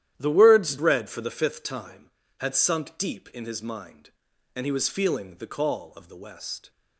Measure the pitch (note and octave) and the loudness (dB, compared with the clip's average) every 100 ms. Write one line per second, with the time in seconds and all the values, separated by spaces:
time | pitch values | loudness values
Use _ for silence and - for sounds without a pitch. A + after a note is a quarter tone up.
0 | _ _ C#3 D#3+ A3+ A3 E3 C3+ D#3+ C3+ | _ _ 0 8 10 8 4 0 2 2
1 | G#2 - A2+ - A#2 - - B2+ F#2+ - | 0 -6 -6 -2 -2 -2 -10 -10 -12 -20
2 | - _ _ _ C3 - - D#3+ D3 - | -20 _ _ _ -4 0 0 0 -4 -6
3 | F#3+ G#2 - B2 A#2 A2 A2+ G#2+ F2 D#2 | -6 -6 -10 -10 -8 -8 -8 -10 -12 -20
4 | D2+ _ _ _ _ B2+ C3+ C3+ - - | -20 _ _ _ _ -8 -4 -2 -4 -2
5 | G3 C3 F#2+ E2+ A2+ - D3+ A2+ E2 - | -2 -2 -6 -14 -12 -4 -2 -2 -8 -18
6 | E2 F2+ G#2 F#2+ - - - _ _ | -18 -16 -16 -14 -12 -12 -16 _ _